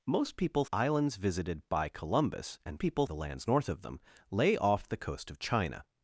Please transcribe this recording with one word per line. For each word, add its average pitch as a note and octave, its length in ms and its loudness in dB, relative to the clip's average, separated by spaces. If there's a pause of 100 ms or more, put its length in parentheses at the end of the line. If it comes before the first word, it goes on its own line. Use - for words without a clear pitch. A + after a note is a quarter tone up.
Most G3+ 280 0
people D3 360 2
islands C#3+ 440 2
visited F2 520 -2
by D#2 200 0
Columbus - 760 -2
and D2+ 160 -8
people C#3+ 300 2
the E2+ 100 -2
lands D2 320 -6
north C#3 220 2
of D#2+ 140 -4
them B1 180 -10 (300)
lay C#3+ 260 4
off G2+ 320 2
the A2+ 80 -4
coast - 340 -8
of E2 80 -12
China. F#2+ 460 -2 (200)